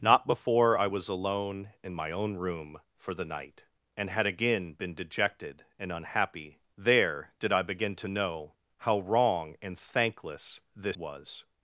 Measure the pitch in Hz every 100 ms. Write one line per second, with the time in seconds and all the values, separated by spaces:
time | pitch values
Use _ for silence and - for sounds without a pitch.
0 | 110 123 - 135 - 117 117 101 101 98
1 | 92 92 98 101 101 98 101 _ 95 85
2 | 78 87 107 95 90 82 76 76 _ _
3 | - 87 80 76 69 - _ _ _ -
4 | 98 101 101 87 117 107 85 76 90 82
5 | 82 - 101 - 78 69 _ _ 95 85
6 | 78 113 98 85 76 _ _ - 104 123
7 | 92 73 - _ 107 95 92 92 104 95
8 | 101 98 95 80 76 _ _ _ - 104
9 | 92 113 123 87 78 - 98 90 - 127
10 | 117 - 82 76 - - _ 104 98 87
11 | 80 71 73 - - _